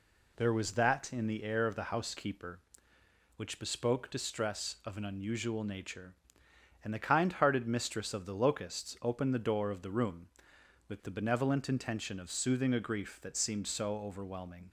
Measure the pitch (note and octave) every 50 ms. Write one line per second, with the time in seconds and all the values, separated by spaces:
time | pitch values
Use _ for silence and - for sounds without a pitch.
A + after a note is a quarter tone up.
0 | _ _ _ _ _ _ _ - A#2 A#2 A2+ A2 G#2+ - - A#2 A#2 A#2+ C3+ -
1 | - - B2+ B2 A2 A2 A2 G#2+ G#2 G#2+ A2 A2+ A2+ A2+ G2 A2 - - - A#2
2 | A2 - - - - G#2 F#2+ - - F2 F2+ F#2 _ _ - _ _ _ _ _
3 | _ _ _ _ _ _ _ - G#2+ - - - A2 - - - - A#2+ B2 C3
4 | - - - B2+ - - - - A2 G#2+ G2+ - - - - - - A2+ F#2+ G#2+
5 | G#2 G2+ G2 G2 F#2+ G#2 A#2 A2+ A2 A#2+ A2+ A2 G#2+ G#2 G2 F#2+ F2+ - - F#2
6 | F#2 F#2 F#2 _ _ - _ - _ _ - - - - _ _ - G#2+ G#2+ A2
7 | - - C#3 D#3 F3 F#3 - - D3+ C#3+ C3+ C3 A#2 A#2 A#2 A#2+ - - - A2
8 | G2+ - - G#2 F2+ G2+ G2 G2 A#2 C#3 A2+ - G2 E2+ - - - - - -
9 | - A#2+ A#2+ - C#3 C3+ B2+ A#2+ G#2 A2+ G#2+ G#2 G#2 G#2 G2+ F2+ F2+ G2 F#2+ A#2
10 | A#2+ G2+ E2+ E2+ F2 - _ - - - - - - - - _ _ - G#2 -
11 | - G#2 F#2 G2 G2+ A2+ A#2+ A#2+ C3+ C3+ C#3 C#3 C3 - C3+ B2+ - - A2+ G#2
12 | - - G#2 F#2 F2+ F2+ - - - B2+ C3 B2 C3+ C3 B2 A#2 G2 - A2+ G#2
13 | F#2+ - - - - G2 - - - - G#2+ G#2 F#2+ - - - A2 G#2 G#2+ G#2+
14 | G#2 G#2 F#2 G2 G2 F#2 F#2+ F#2 F#2 F2+ F2 F2 F2+ F#2+